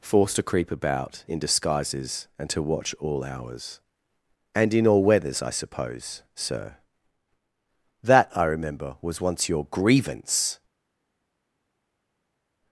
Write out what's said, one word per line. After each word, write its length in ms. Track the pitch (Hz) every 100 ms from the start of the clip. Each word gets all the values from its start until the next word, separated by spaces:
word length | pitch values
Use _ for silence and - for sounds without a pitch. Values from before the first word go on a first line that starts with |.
Forced 360 | - 104 95 -
to 60 |
creep 280 | - 92 85
about 540 | 80 73 67 67 - -
in 120 | 80
disguises 880 | 73 - 82 73 71 69 64 - - -
and 100 | 73
to 100 | -
watch 340 | 76 78 - -
all 240 | 76 71
hours 580 | 65 65 60 60 - - _ _ _ _ _ _ _
And 180 | 107 110
in 140 | 113 113
all 160 | 101
weathers, 380 | 98 104 73 64
I 60 | 62
suppose, 720 | - - - 62 60 - - _
Sir 420 | - - 58 50 - _ _ _ _ _ _ _ _ _ _ _ _
That, 280 | 113 127 -
I 100 | 92
remember, 500 | 82 78 78 71 71 67
was 180 | 85 80
once 300 | 90 82 -
your 160 | 80
grievance! 920 | 71 - 101 135 78 60 - - - - _ _ _ _ _ _ _ _ _ _ _ _ _ _ _ _ _ _ _ _ _